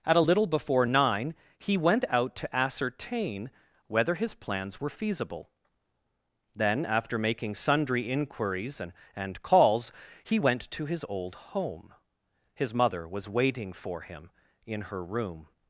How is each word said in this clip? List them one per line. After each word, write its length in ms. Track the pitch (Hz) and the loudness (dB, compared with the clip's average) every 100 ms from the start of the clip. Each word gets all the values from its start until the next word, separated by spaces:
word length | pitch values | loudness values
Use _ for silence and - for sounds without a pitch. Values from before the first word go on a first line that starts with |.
At 120 | - 165 | 4 4
a 40 | |
little 260 | 156 185 214 | 6 4 2
before 400 | 156 - 131 | 0 2 2
nine 500 | 120 135 135 104 139 - _ _ | 4 4 4 2 -2 -8 _ _
he 180 | - 196 | -2 2
went 280 | 160 226 - | 4 2 2
out 280 | 123 127 - | 0 0 -6
to 200 | 143 127 | -4 0
ascertain 920 | 131 - 127 - - 240 185 101 120 _ _ _ _ | -2 -2 -6 -6 -6 -4 -4 -6 -8 _ _ _ _
whether 260 | 110 117 | 2 2
his 200 | 175 113 | 0 -4
plans 460 | - - 98 98 - | -6 -4 -4 -4 -6
were 100 | 147 | -8
feasible. 600 | - 110 196 107 85 76 _ _ _ _ _ _ _ _ _ _ | -4 -4 -4 -4 -6 -10 _ _ _ _ _ _ _ _ _ _
Then, 320 | 104 104 113 131 | 0 2 2 2
after 320 | 110 - 113 | 0 0 -2
making 360 | 110 113 110 | 0 -2 -6
sundry 580 | 101 - 147 139 123 113 | -2 2 2 2 -2 -2
inquiries 680 | 135 147 - 104 92 117 - | -4 -4 -4 -2 -2 -6 -8
and 120 | 87 - - - | -12 -12 -16 -8
and 260 | 98 92 | -6 -8
calls, 500 | - 190 123 113 117 - - - | 4 8 8 4 -4 -16 -20 -20
he 140 | - 220 | -2 2
went 340 | 143 123 - | 2 2 -4
to 140 | - 151 | -8 -6
his 200 | 165 - | -6 -6
old 280 | 101 90 - - 202 | -6 -6 -10 -8 -6
home. 380 | 160 85 87 - _ _ _ _ _ | -6 -8 -16 -20 _ _ _ _ _
His 200 | - 131 | -4 -2
mother 340 | 117 120 90 82 | 2 2 2 -6
was 220 | 98 101 | -8 -2
waiting 420 | 110 131 127 98 | 0 0 0 -10
for 300 | 90 98 85 | -10 -8 -8
him 280 | - 80 82 _ _ _ - | -8 -14 -16 _ _ _ -10
in 160 | 107 98 | -8 -6
her 120 | 98 | -8
room. 440 | 87 113 104 82 80 _ | -4 -4 -4 -8 -16 _